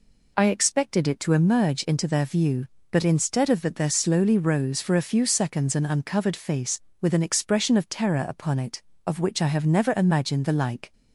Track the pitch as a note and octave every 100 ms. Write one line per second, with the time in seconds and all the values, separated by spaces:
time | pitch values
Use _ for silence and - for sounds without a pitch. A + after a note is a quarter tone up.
0 | _ _ _ - G3+ G3+ - - C#4 F#3
1 | D3 C#3+ - D#3 F3 A#3+ F#3 C#3 - D3+
2 | D#3 D3+ C#3+ E3+ D#3+ B2+ C3 - - F3
3 | E3+ D#3+ - A#3+ C#4 G#3 D#3+ - D3+ -
4 | - E3+ G3+ A3 D#3+ D3+ C3 C3+ - F3+
5 | - A3 B3 - F3+ D3+ C#3 D3+ D3+ D3
6 | - G3+ G3+ F3 - C#3 B2+ - - _
7 | F3+ E3+ E3 - - G#3 - A3+ - -
8 | G#3+ D3 - - D#3+ C3+ B2+ - - -
9 | - E3 F3 - D#3 D3+ D#3 F3 A3+ G#3
10 | F#3 D#3 C3+ C#3 C#3 D3+ B2+ A#2+ - _
11 | _